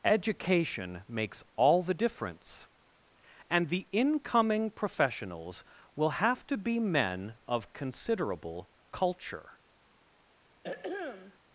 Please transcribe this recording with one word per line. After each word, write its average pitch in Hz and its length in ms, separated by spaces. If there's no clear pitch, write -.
Education 175 1040
makes 110 360
all 156 280
the 175 100
difference, - 720
and 170 180
the 185 220
incoming 220 800
professionals 95 920
will 151 260
have 240 260
to 277 100
be 233 220
men 110 560
of 120 260
considerable 120 1000
culture. - 680